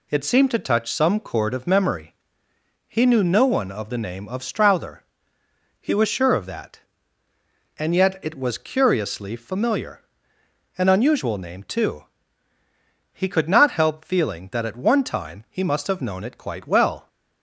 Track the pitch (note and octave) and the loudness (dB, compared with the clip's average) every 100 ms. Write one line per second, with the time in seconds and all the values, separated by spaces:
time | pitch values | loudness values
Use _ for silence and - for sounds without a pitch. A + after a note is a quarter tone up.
0 | _ D3 - B3 C4+ A3+ - A#2 - - | _ -4 2 2 4 0 0 0 0 0
1 | D#3+ G#3+ - A2+ G#2+ B2+ E3 F#3+ F3+ F2 | 2 0 -2 -2 -2 -2 0 2 2 -4
2 | C#2+ _ _ _ _ _ _ _ _ - | -10 _ _ _ _ _ _ _ _ 0
3 | B3 A#3+ F3+ F#3+ C4 E3 F#2+ G2 G#2+ A#2+ | 2 4 4 2 2 0 -2 -6 -6 -4
4 | G2+ F#2 G#2 B2+ - - G#3 F#3 F2+ D2+ | -4 -6 -8 -8 -8 0 2 2 -4 -14
5 | _ _ _ _ _ _ _ _ - G3+ | _ _ _ _ _ _ _ _ -4 0
6 | G#3+ - C4 C3+ F#2 E2 D2 - _ _ | 0 0 0 0 -2 -12 -14 -20 _ _
7 | _ _ _ _ _ _ _ - D#3 F3 | _ _ _ _ _ _ _ -6 0 4
8 | F#3+ F#3+ D#3+ C3+ B2+ - - C4 C4 B2 | 2 2 -8 -4 -4 -4 -6 0 2 2
9 | G2+ - G2 - - F#3+ A#3 F#3+ D#2 C#2+ | 0 -6 -8 -8 -6 -2 0 -2 -4 -12
10 | _ _ _ _ _ _ _ - F#3 F#3+ | _ _ _ _ _ _ _ 0 2 4
11 | C4+ D4+ B2+ G2+ F2 F#2 - A#3 G3+ D2+ | 4 2 0 -2 -4 -10 -6 -2 -2 -2
12 | - _ _ _ _ _ _ _ _ _ | -14 _ _ _ _ _ _ _ _ _
13 | _ _ F#3+ E3+ D3+ G#3 C#4+ - D#3+ D3+ | _ _ 0 0 4 4 4 4 0 0
14 | - F#3 C3 E2+ F#2 A#2+ A2 A#2 D3 C#4+ | -2 0 0 -4 -6 -4 -4 -2 2 2
15 | - A2 D#2 F#2+ - - F#3 D3 - F#3 | 0 -4 -6 -14 -12 -4 -2 -2 -2 -4
16 | A#2 F#2 A2+ - - F2 C3 G3+ F3+ D2+ | -4 -4 -8 -8 -8 -8 0 2 2 -2
17 | _ _ _ _ | _ _ _ _